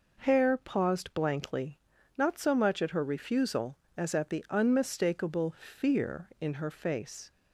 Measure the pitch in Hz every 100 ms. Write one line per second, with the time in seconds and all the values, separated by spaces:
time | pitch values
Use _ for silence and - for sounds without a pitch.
0 | _ - - 269 254 262 - 202 185 185
1 | - - 156 143 - 131 135 143 _ _
2 | _ - 294 - 302 269 208 190 160 175
3 | 143 143 - 247 262 117 117 147 _ -
4 | 170 156 151 160 - 202 233 254 262 -
5 | 175 170 175 170 165 - - - 269 254
6 | - - 175 - 156 139 151 - 175 131
7 | - - - _ _